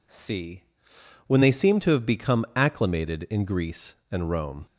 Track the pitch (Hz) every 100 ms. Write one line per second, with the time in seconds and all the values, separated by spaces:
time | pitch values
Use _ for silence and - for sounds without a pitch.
0 | _ - - 101 85 92 _ _ _ -
1 | - - _ 135 135 131 196 208 175 143
2 | 117 113 - 120 113 127 143 - 98 82
3 | 80 82 85 107 98 92 82 - - -
4 | _ 92 85 85 73 71 82